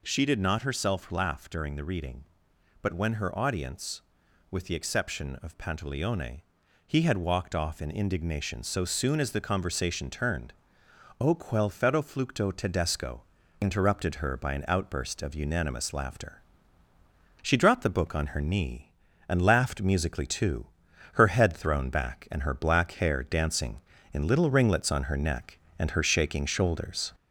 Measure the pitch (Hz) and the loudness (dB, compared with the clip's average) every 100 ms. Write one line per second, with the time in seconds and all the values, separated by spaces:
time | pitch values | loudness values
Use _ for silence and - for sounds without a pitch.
0 | - - 139 123 95 107 135 123 101 95 | -2 0 2 2 2 2 0 -2 -2 -2
1 | - 87 90 73 - 82 76 73 73 90 | -2 -2 -2 -4 -8 -6 -4 -4 -4 -6
2 | 69 60 - _ _ _ _ _ - 85 | -6 -12 -18 _ _ _ _ _ -4 -2
3 | 110 110 95 95 131 101 65 67 - - | -2 -2 -4 -2 -2 -2 -6 -10 -10 -12
4 | _ _ _ _ _ 95 - 82 - 113 | _ _ _ _ _ -8 -4 -4 -2 -2
5 | - - 71 65 80 - - 78 76 69 | -2 -6 -8 -8 -12 -10 -8 -6 -6 -4
6 | 95 107 62 64 _ _ _ _ _ 156 | -2 -4 -6 -10 _ _ _ _ _ 2
7 | 165 101 85 90 - 82 78 - 76 104 | 2 0 2 0 0 -2 -2 -4 -6 -2
8 | 101 90 82 76 - 58 - 95 87 - | 0 0 -2 -2 -4 -8 -4 -2 -2 0
9 | 127 156 135 107 - 98 87 - 87 - | 0 2 0 -2 -2 -2 0 -2 -2 -2
10 | 67 - 120 76 58 - _ _ _ - | -8 -4 -2 -2 -8 -20 _ _ _ -20
11 | - - 135 170 - 113 104 - 123 151 | -20 -2 0 0 0 0 0 2 2 2
12 | 143 135 127 - 101 - 98 90 85 - | -2 -4 -4 0 -2 0 -2 0 0 -2
13 | 64 62 - _ _ _ 101 95 98 101 | -6 -10 -16 _ _ _ -2 4 2 2
14 | 82 73 71 65 73 71 - 92 98 67 | -2 -2 -4 -2 -4 -4 0 -2 0 -6
15 | 64 - 73 76 73 85 78 60 - 71 | -6 -6 -8 -4 -2 0 -2 -4 -6 -6
16 | 67 - - - _ _ _ _ _ _ | -6 -8 -14 -14 _ _ _ _ _ _
17 | _ _ _ - - 135 196 247 - 92 | _ _ _ -10 0 6 6 4 0 0
18 | 78 78 71 76 73 98 69 - - _ | 0 -2 -2 -2 0 0 -2 -6 -16 _
19 | _ _ - 87 92 120 127 - 95 95 | _ _ -2 4 6 6 4 0 2 2
20 | 82 - 69 - 104 62 - _ _ - | 0 -4 -6 -2 -2 -2 -8 _ _ -20
21 | - - 110 123 110 85 82 73 65 69 | -6 6 6 8 4 4 0 0 0 -2
22 | 64 - - - 71 69 80 82 87 - | -4 -8 -8 -4 -2 0 4 4 2 0
23 | 87 69 64 80 80 - 64 50 _ - | 0 0 0 0 0 -2 -4 -8 _ -20
24 | - 73 78 139 165 135 117 85 - 73 | -8 -2 2 4 4 6 6 4 2 -2
25 | 67 69 76 60 - - - - 78 - | 0 0 0 -2 -8 -20 -20 -4 0 2
26 | 78 - 76 71 71 - 92 82 - - | 2 2 2 0 -2 2 0 0 -6 -6
27 | - - _ | -8 -10 _